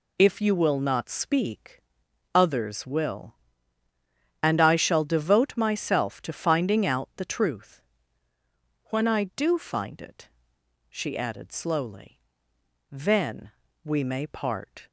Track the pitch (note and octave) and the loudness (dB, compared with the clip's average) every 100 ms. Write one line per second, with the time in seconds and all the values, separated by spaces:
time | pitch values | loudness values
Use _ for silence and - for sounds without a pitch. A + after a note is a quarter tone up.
0 | _ - G3 - G#3 F#3 D#3+ C#3 C#3 B2+ | _ 4 4 4 0 2 2 2 0 0
1 | - - - C#4 E3 G#2 - - _ _ | -2 -10 -2 -2 -2 -8 -16 -20 _ _
2 | _ _ _ F3+ F3+ C3+ G#2+ G#2 B2+ D3 | _ _ _ 4 4 2 -4 -8 -6 -4
3 | D3+ G#2 A2+ _ _ _ _ _ _ _ | -2 -6 -12 _ _ _ _ _ _ _
4 | _ _ _ _ D#3 D#3+ D#3+ E3 - D#3+ | _ _ _ _ 2 6 6 6 2 0
5 | D3+ E3 D#3 G#3 C#4 - A3 G#3 - F3 | 2 -2 4 4 4 -2 -2 -4 0 0
6 | G2+ - - - E3+ E3 F#3 A3 F#3 C3 | 0 -6 -12 -4 2 2 2 2 2 -2
7 | - - F#3+ - G3 G#2 - - _ _ | -4 -10 -8 -2 -2 -2 -14 -20 _ _
8 | _ _ _ _ _ _ _ _ _ A3 | _ _ _ _ _ _ _ _ _ -2
9 | A3+ G#3+ G3 - D4+ F4 - A#2 G2 - | 0 0 -2 -2 0 0 -2 -6 -6 -10
10 | - - - _ _ _ _ _ _ - | -16 -18 -20 _ _ _ _ _ _ -8
11 | D3+ - A#2+ A2+ A#2 - E3 D#3 A#2+ G2+ | -6 -4 -6 -8 -12 -8 -4 -4 -4 -10
12 | - _ _ _ _ _ _ _ _ C#3 | -20 _ _ _ _ _ _ _ _ -6
13 | D#3+ G#3+ C3+ - A2+ _ _ _ D3+ D3+ | 0 2 0 -6 -16 _ _ _ -2 -2
14 | B2+ C3 D3+ - C3+ G#2 - - - | 0 -4 -6 -6 -4 -4 -8 -20 -20